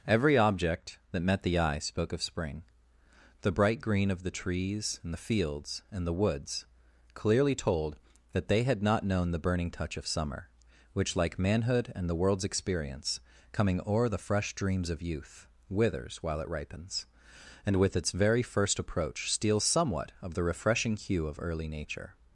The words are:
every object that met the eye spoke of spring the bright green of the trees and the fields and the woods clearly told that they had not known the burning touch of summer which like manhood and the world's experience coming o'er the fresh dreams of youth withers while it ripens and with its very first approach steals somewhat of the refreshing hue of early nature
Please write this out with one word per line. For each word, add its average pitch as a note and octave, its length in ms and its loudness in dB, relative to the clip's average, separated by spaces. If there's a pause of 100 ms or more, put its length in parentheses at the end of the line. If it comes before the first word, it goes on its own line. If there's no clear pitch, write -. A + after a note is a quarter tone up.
every A#2+ 280 6
object F#2 600 2 (140)
that F2+ 100 -2
met F#2+ 220 2
the F2 160 2
eye D#2 180 2
spoke D#2+ 340 -4
of E2+ 120 -4
spring D#2+ 400 -8 (800)
the G#2 100 2
bright G#2 280 4
green G2+ 300 2
of F#2 140 -2
the F2+ 80 -4
trees F#2+ 720 -4
and E2 100 -6
the - 120 -10
fields D2+ 680 -2
and F2+ 160 -4
the E2+ 60 0
woods E2+ 520 -2 (480)
clearly C3 400 2
told D#2+ 440 0 (340)
that F#2 160 0
they G#2+ 160 4
had B2 180 0
not G#2 240 2
known F2+ 240 2
the E2+ 100 0
burning F2 300 0
touch - 280 -6
of D#2+ 100 -8
summer C#2+ 420 -4 (440)
which G2 220 0
like E2+ 220 2
manhood A#2 560 2
and F2+ 160 -2
the E2+ 60 2
world's F#2+ 280 2
experience D2+ 760 -4 (320)
coming F#2+ 340 2
o'er A2+ 240 2
the G2 80 -2
fresh - 380 -2
dreams F#2+ 340 -2
of E2+ 140 -4
youth - 440 -8 (220)
withers F#2 480 -2
while D#2 240 -4
it - 80 -6
ripens D#2+ 560 -8 (580)
and G2+ 120 2
with F#2 200 4
its F2+ 160 0
very G#2+ 300 4
first - 380 0
approach - 520 -4
steals G#2+ 320 2
somewhat C3 580 0
of F#2 120 -8
the F2 100 0
refreshing G#2+ 540 0
hue E2+ 300 -2
of D2 120 -6
early D#2+ 280 -4
nature - 480 -10 (200)